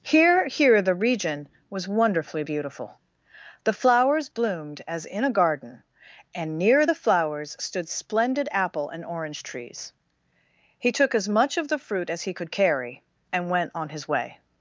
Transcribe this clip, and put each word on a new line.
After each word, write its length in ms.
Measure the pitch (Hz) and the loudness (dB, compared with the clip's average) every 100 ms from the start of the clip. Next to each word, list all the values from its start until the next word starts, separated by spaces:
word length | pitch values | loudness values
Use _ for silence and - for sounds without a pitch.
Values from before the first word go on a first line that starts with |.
Here 440 | - 311 330 359 339 | 4 4 6 4 0
here 340 | - 277 214 | 2 6 6
the 140 | 185 | 4
region 520 | 180 226 233 170 147 147 _ _ | 0 0 0 -2 -6 -10 _ _
was 180 | 196 180 | -10 -4
wonderfully 560 | 208 226 175 - 156 | 0 2 0 -2 -6
beautiful. 600 | 151 147 139 - 113 - _ _ _ - - - | -4 -4 -6 -10 -14 -14 _ _ _ -20 -20 -2
The 80 | 220 | -2
flowers 560 | 208 254 240 262 302 285 | 2 4 6 4 2 -2
bloomed 520 | - 226 175 151 147 - | -4 -2 -2 -8 -12 -8
as 180 | 165 | -8
in 200 | 160 196 | -6 -2
a 60 | 277 | 0
garden, 520 | 202 170 147 120 - _ _ - - _ | 4 2 2 -6 -18 _ _ -20 -20 _
and 240 | 180 156 156 | -8 -6 0
near 300 | 196 277 | 4 4
the 80 | 302 | 4
flowers 640 | 320 233 180 160 147 151 - | 2 2 2 2 -4 -8 -10
stood 300 | - 185 165 | -8 -6 -6
splendid 580 | - - 220 247 262 262 | -10 -2 0 2 0 -2
apple 400 | 196 185 160 143 | -2 -2 -2 -6
and 120 | 165 | -8
orange 400 | 165 170 156 151 | -8 -8 -8 -10
trees. 500 | - 127 - - - _ _ _ _ _ _ _ _ _ | -12 -12 -12 -14 -18 _ _ _ _ _ _ _ _ _
He 160 | 247 | -2
took 220 | 233 277 | 2 2
as 120 | 226 196 | 2 2
much 300 | 208 285 - | 2 2 0
of 120 | 294 | -2
the 100 | 294 | -4
fruit 320 | - 196 165 | -2 -4 -4
as 100 | 165 | -6
he 140 | 196 | -6
could 160 | 170 165 | -8 -8
carry 500 | - 190 139 123 127 _ _ _ | 0 2 2 -4 -14 _ _ _
and 160 | 185 175 | -4 -2
went 220 | 180 170 | -2 -2
on 160 | 170 151 | -6 -8
his 180 | 151 139 | -10 -2
way. 320 | 139 123 - _ _ | -2 -2 -12 _ _